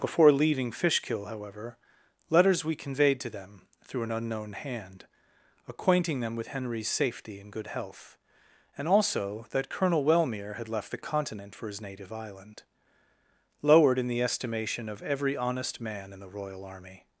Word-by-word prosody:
Before 155 Hz, -3 st, +8 dB
leaving 140 Hz, -4 st, +2 dB
Fishkill, 115 Hz, -8 st, +1 dB
however, 105 Hz, +2 st, -10 dB, 0.5 s
letters 175 Hz, 0 st, +6 dB
we 160 Hz, 0 st, -1 dB
conveyed 140 Hz, -2 st, +2 dB
to 120 Hz, -, -5 dB
them, 100 Hz, -2 st, -13 dB, 0.2 s
through 125 Hz, -, -5 dB
an 115 Hz, 0 st, -3 dB
unknown 110 Hz, -2 st, -4 dB
hand, 100 Hz, -6 st, -8 dB, 0.6 s
acquainting 175 Hz, -7 st, +2 dB
them 115 Hz, -1 st, -3 dB
with 115 Hz, -1 st, -5 dB
Henry's 120 Hz, -5 st, -3 dB
safety 115 Hz, -5 st, -1 dB
and 100 Hz, +1 st, -16 dB
good 110 Hz, +1 st, -7 dB
health; -, -, -9 dB, 0.6 s
and 140 Hz, -, -5 dB
also 115 Hz, -, +2 dB
that 135 Hz, 0 st, -1 dB
Colonel 175 Hz, -6 st, +2 dB
Wellmere 125 Hz, -10 st, +2 dB
had 115 Hz, 0 st, -8 dB
left 110 Hz, -2 st, -4 dB
the -, -, -5 dB
continent 110 Hz, -10 st, -4 dB
for 110 Hz, -, -8 dB
his 105 Hz, 0 st, -8 dB
native 100 Hz, -1 st, -12 dB
island, 105 Hz, -2 st, -11 dB, 1.0 s
lowered 150 Hz, -3 st, +8 dB
in 125 Hz, -, -1 dB
the 120 Hz, 0 st, 0 dB
estimation 115 Hz, -2 st, -2 dB
of 105 Hz, -1 st, -9 dB
every 140 Hz, -1 st, -1 dB
honest 125 Hz, +1 st, -2 dB
man 100 Hz, -4 st, -7 dB
in 95 Hz, -, -15 dB
the 95 Hz, -1 st, -14 dB
royal 95 Hz, -1 st, -9 dB
army. 95 Hz, 0 st, -15 dB
115 Hz, 160 wpm, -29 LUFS, 105-140 Hz, 1.0 s, Before